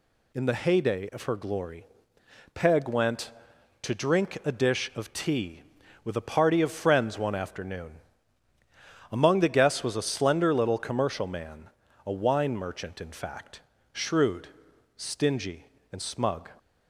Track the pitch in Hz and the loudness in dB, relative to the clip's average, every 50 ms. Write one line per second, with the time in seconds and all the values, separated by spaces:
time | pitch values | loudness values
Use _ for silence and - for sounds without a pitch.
0 | _ _ _ _ _ _ _ 127 131 127 117 - - 170 180 185 147 127 101 92 | _ _ _ _ _ _ _ -2 -2 0 -2 0 2 2 2 4 4 2 0 0
1 | 95 101 - 110 - - 117 98 110 98 101 98 90 82 82 85 85 _ - _ | -4 -10 -10 -8 -4 -4 -4 -4 -2 -4 -2 -2 -4 -6 -10 -16 -18 _ -20 _
2 | _ _ _ _ _ _ - - - _ _ - - 170 170 151 139 123 117 120 | _ _ _ _ _ _ -20 -20 -20 _ _ 2 4 4 4 4 2 2 2 2
3 | 117 117 117 - - - - - - - _ _ _ _ _ _ - - - - | 2 2 0 -2 -8 -14 -14 -20 -20 -20 _ _ _ _ _ _ -6 -6 -4 -2
4 | - 135 160 185 196 - - - - 151 131 107 131 127 127 - - - - 117 | 0 2 2 2 2 -2 -6 -6 -6 -6 0 2 2 2 2 0 -4 -6 -8 -10
5 | 107 - _ - - - 151 127 98 85 82 82 - - _ _ _ - - - | -10 -10 _ -6 -2 -2 -2 -2 -2 -6 -10 -16 -20 -20 _ _ _ -20 -20 -10
6 | _ 113 104 117 - - - 156 160 160 160 170 160 151 - - - 165 151 135 | _ -6 -6 -6 -6 0 2 4 4 6 6 4 2 0 -2 0 4 6 6 6
7 | 117 110 101 101 107 104 101 95 92 - - - 92 95 95 90 85 78 80 80 | 4 0 -4 -2 -2 -2 -2 -2 -6 -6 -8 -10 -8 -8 -8 -8 -10 -12 -16 -20
8 | _ _ _ _ _ _ _ _ _ _ _ _ _ _ _ - - - - - | _ _ _ _ _ _ _ _ _ _ _ _ _ _ _ -20 -20 -20 -20 -20
9 | - - 110 120 147 165 190 190 175 151 123 135 131 143 143 - - 123 101 110 | -14 -8 0 4 6 6 6 6 2 4 4 4 4 4 2 0 -4 -4 -4 -4
10 | 101 - - - 139 135 147 170 175 165 151 127 117 113 113 113 - - 123 123 | -6 -6 -4 0 2 2 2 4 2 2 2 2 2 2 0 -2 -2 -4 -2 -2
11 | 139 139 - - 104 90 92 85 80 78 78 78 80 90 _ _ _ _ _ _ | -2 -2 -2 -6 -6 -6 -6 -8 -10 -12 -16 -18 -20 -20 _ _ _ _ _ _
12 | _ 101 101 95 101 120 135 143 147 139 123 101 92 90 90 - - 85 87 - | _ -8 -6 0 0 2 2 2 0 -2 -2 -4 -6 -8 -8 -10 -12 -12 -12 -14
13 | 90 80 85 - - 80 69 - - - - - _ _ _ _ _ _ _ - | -14 -14 -12 -12 -10 -10 -10 -12 -16 -18 -20 -20 _ _ _ _ _ _ _ -8
14 | - - 165 160 147 113 87 85 - - - - _ _ _ _ _ _ _ - | -6 0 2 4 4 4 2 -4 -12 -18 -20 -20 _ _ _ _ _ _ _ -14
15 | - - - - 151 143 139 123 98 95 85 80 - _ _ _ _ _ - 92 | -10 -10 -4 0 0 0 0 0 -4 -8 -10 -12 -18 _ _ _ _ _ -14 -12
16 | - - - - 120 107 85 82 82 - - - _ _ _ _ _ | -12 -10 -4 -2 -2 -2 -2 -4 -12 -20 -20 -20 _ _ _ _ _